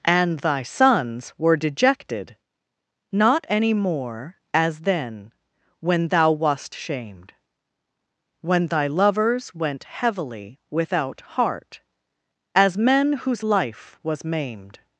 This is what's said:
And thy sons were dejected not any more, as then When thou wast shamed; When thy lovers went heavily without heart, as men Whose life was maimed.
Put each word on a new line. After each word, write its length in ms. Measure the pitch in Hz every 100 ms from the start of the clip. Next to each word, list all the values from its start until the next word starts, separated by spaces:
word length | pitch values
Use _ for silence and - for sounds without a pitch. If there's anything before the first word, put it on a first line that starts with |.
And 340 | - 180 175 160
thy 240 | 165 139
sons 680 | 123 - 262 202 120 117 - -
were 200 | 165 160
dejected 800 | 151 139 254 277 - 110 92 113 _ _ _ _ _ _ _
not 340 | 196 214 311 -
any 240 | 214 226
more, 600 | 214 196 156 123 110 143 - _
as 260 | 160 165 156
then 500 | 175 175 123 107 104 _ _ _ _ _
When 280 | 165 170 170
thou 220 | 175 160
wast 440 | 151 156 139 -
shamed; 600 | - - 135 113 92 87 _ _ _ _ _ _ _ _ _ _ _
When 260 | 160 180 170
thy 200 | 160 143
lovers 680 | 156 202 196 220 247 -
went 300 | 165 156 139
heavily 760 | - - 240 196 135 110 101 131 _
without 500 | 156 165 175 135 -
heart, 600 | - - 208 101 _ - _ _ _ _ _ _ _
as 220 | 190 196 185
men 360 | 233 277 285
Whose 320 | 285 262 240
life 560 | 214 202 127 107 - -
was 200 | 156 151
maimed. 560 | 160 160 135 110 98 - _